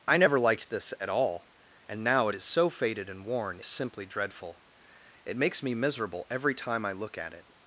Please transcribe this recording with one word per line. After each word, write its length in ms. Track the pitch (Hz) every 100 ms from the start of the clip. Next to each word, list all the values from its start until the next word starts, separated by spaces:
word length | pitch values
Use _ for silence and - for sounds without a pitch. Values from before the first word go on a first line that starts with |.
| -
I 100 | 165
never 220 | 170 139
liked 300 | 117 110 -
this 240 | 104 - -
at 100 | 98
all, 380 | 101 123 87 - - - - -
and 160 | 107
now 240 | 113 131 110
it 80 |
is 100 | 98
so 260 | - 165 170
faded 400 | - 117 107 98
and 160 | 95 98
worn 340 | 123 101 87
simply 400 | - - 127 -
dreadful. 560 | 95 107 101 - 87 - - - - - - -
It 120 | - 113
makes 260 | 156 -
me 120 | 135
miserable 520 | 117 135 131 104 87 -
every 240 | 127 143
time 300 | 127 123 117
I 80 | 104
look 240 | 95 107 -
at 160 | 82
it." 140 | 82 - -